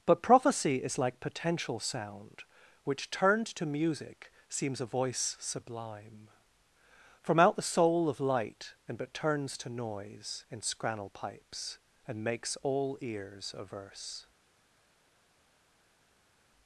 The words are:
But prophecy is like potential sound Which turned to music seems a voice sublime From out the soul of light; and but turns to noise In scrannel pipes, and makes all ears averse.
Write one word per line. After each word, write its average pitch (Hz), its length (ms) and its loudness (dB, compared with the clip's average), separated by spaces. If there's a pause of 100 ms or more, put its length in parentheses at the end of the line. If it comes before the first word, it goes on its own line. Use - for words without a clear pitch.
But 170 180 6
prophecy 240 540 6
is - 200 -2
like 127 220 0
potential 151 600 -2
sound 104 640 -8 (400)
Which - 280 -4
turned 214 360 4
to - 180 -6
music 151 640 -2 (180)
seems 135 320 -2
a 127 40 -2
voice 127 540 -2
sublime 110 920 -10 (920)
From 165 180 4
out 180 160 8
the - 60 -6
soul 170 480 4
of 135 100 -4
light; 131 540 -2 (140)
and 123 100 -8
but 127 160 -10
turns 147 440 -2
to - 120 -10
noise 110 800 -8
In 117 120 -12
scrannel 107 480 -4
pipes, - 680 -10 (300)
and 110 160 -6
makes 117 400 -4
all 139 380 -2
ears 101 560 -8
averse. 98 680 -12 (2500)